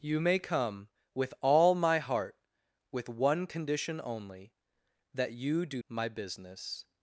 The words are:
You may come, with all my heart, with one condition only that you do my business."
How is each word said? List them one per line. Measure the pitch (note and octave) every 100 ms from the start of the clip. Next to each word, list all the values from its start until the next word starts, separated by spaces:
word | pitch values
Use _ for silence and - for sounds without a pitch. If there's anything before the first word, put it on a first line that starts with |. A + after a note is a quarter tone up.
You | D3+ D#3
may | E3+ F#3
come, | - D#3+ A#2 G2+ G#2 _ _
with | C3 C3 -
all | C3+ D3+ F3
my | F3+ E3 D#3+
heart, | B2+ A#2+ G2 - _ _ _ _ _
with | B2+ A#2+
one | A2+ C3+ E3
condition | F3+ E3 D3 D3 - D#3+
only | A#2+ A2+ G2+ F#2+ G2 _ _ _ _ _ _
that | B2+ B2
you | A#2+ C3+ D#3+
do | E3 C3 -
my | A2+ A2+
business." | A2 G2 - F#2 F#2+ - - - _